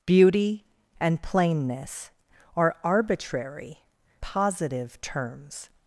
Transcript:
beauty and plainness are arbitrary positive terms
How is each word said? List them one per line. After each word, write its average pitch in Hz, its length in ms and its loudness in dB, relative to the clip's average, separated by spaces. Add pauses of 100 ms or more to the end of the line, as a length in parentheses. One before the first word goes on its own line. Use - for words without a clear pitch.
beauty 196 600 6 (340)
and 165 220 0
plainness 151 880 -2 (440)
are 165 280 2
arbitrary 170 960 -2 (420)
positive 160 800 -4
terms 135 680 -10 (180)